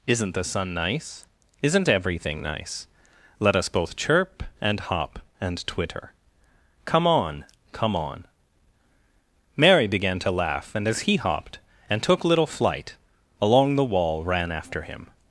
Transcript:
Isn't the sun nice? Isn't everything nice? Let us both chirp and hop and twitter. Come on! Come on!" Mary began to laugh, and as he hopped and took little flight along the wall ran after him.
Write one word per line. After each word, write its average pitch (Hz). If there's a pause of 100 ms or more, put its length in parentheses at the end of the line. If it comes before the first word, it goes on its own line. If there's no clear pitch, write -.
Isn't 113
the 92
sun 92
nice? 87 (360)
Isn't 170
everything 90
nice? - (520)
Let 101
us 92
both 85
chirp - (160)
and 104
hop - (200)
and 87
twitter. - (720)
Come 170
on! 90 (260)
Come 107
on!" 76 (1300)
Mary 156
began 95
to 98
laugh, 82
and 104
as 113
he 202
hopped - (300)
and 107
took 180
little 165
flight 80 (440)
along 135
the 139
wall 87
ran 87
after 78
him. - (200)